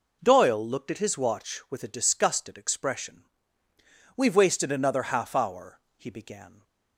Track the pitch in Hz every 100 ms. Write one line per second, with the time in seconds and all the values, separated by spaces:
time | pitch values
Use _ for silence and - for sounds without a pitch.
0 | _ _ 196 262 160 107 113 135 - 120
1 | 202 143 123 101 - - - 127 117 120
2 | - - 190 - - 101 - - 139 120
3 | - - _ _ _ _ _ _ _ _
4 | _ - 262 185 185 - 151 139 135 131
5 | 120 127 107 139 107 92 90 _ _ _
6 | 120 110 104 101 92 95 104 _ _